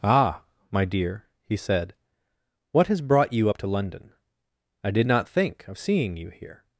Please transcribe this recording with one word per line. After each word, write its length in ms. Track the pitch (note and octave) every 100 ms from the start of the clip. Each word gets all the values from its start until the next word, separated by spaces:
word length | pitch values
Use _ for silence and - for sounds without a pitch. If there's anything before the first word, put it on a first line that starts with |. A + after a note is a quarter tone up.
"Ah, 400 | G2+ C3 C3 - _ _ _
my 120 | G2
dear," 440 | F#2+ F#2+ F2 G#2 _ _
he 120 | _
said, 380 | G#2 - F#2 E2+ - _ _ _ _ _ _ _
"what 160 | D#3 F3+
has 140 | G3
brought 300 | C#3 C#3 -
you 180 | A#2 G#2+
up 100 | -
to 80 | G2
London? 480 | G2 G2+ - - _ _ _ _ _ _ _
I 80 | G#2
did 160 | G2+ B2
not 220 | A#2+ -
think 400 | - F#3 - -
of 100 | F#2+
seeing 400 | - G3+ A2 E2
you 120 | E2
here." 360 | - - - _